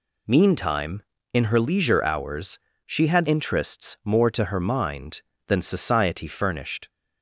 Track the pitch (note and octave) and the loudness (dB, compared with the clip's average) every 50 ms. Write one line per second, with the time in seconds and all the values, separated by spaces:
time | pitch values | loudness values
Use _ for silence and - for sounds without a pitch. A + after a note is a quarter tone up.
0 | _ _ _ _ _ G#2+ A#2 D3+ G3 G3+ F3 - G2+ E2 D2 D2 D2 D#2 F#2 G2+ | _ _ _ _ _ 2 4 6 6 6 4 2 0 -2 -2 -2 -4 -6 -8 -10
1 | _ _ _ _ _ _ - B2 A#2+ G#2+ A#2 A#2 A2+ C3+ F3+ G3+ F3 B2 G2+ E2+ | _ _ _ _ _ _ 0 0 2 4 2 2 2 2 0 -2 2 2 2 2
2 | G#1 D#2 D#2 D2 C#2 C#2+ D2 D2+ F2 - - - _ _ _ _ _ - - - | 2 0 -2 -2 -4 -6 -6 -4 -4 -4 -6 -6 _ _ _ _ _ -8 -2 0
3 | E3 D3 F3 F3 E3+ D3+ D#3 D#3 - - - D#2+ C#2+ - - - - - - _ | 0 2 2 2 2 2 0 0 0 0 -2 0 0 -2 -6 -6 -6 -8 -8 _
4 | _ G#2 G#2+ A2+ A#2 A#2 - - G#2+ - G2+ F#2 F2 G2+ C3 C3+ G2+ D2+ D2 C#2 | _ 0 2 4 4 2 2 0 -2 -2 -2 -2 -2 -2 -2 -2 -2 -4 -6 -8
5 | C2 D2+ - - _ _ _ _ _ - G2+ F#2 F2 - - F2+ - - A#2+ A#2 | -10 -12 -14 -14 _ _ _ _ _ -2 0 0 0 -2 -4 -4 0 2 2 2
6 | G#2 F2 E2+ - E2+ D#2 - - G2+ F#2+ E2+ D2 C2+ - - - - _ _ _ | 2 2 -2 -4 -10 -10 -6 -4 -4 -2 -2 -6 -8 -10 -12 -12 -14 _ _ _
7 | _ _ _ _ | _ _ _ _